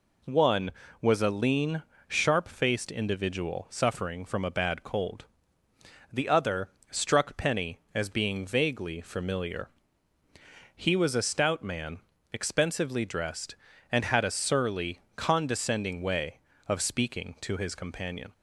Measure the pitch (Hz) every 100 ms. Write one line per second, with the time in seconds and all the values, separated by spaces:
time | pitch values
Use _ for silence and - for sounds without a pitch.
0 | _ _ - 139 143 101 92 - - -
1 | 113 107 107 101 123 139 151 160 - -
2 | _ - - 160 - - 131 120 - 117
3 | 107 95 95 92 85 87 - - 123 -
4 | 87 87 90 101 92 90 87 85 - 107
5 | 90 - - _ _ _ _ _ - -
6 | - 117 - 160 131 92 95 _ _ -
7 | - 147 - - 147 110 85 - _ 107
8 | 104 113 104 98 95 123 156 123 87 82
9 | - 95 90 95 87 85 - _ _ _
10 | _ _ _ - - - - - 165 185
11 | 160 123 - - 151 160 101 85 80 87
12 | _ _ _ - - - 160 - 147 127
13 | 107 85 82 - - - - - _ 120
14 | 113 120 101 - - 139 120 95 85 85
15 | _ - - 160 147 120 - 110 98 87
16 | 92 90 73 - _ _ - 98 - -
17 | 123 - 87 - - 98 92 - 90 -
18 | 92 90 - _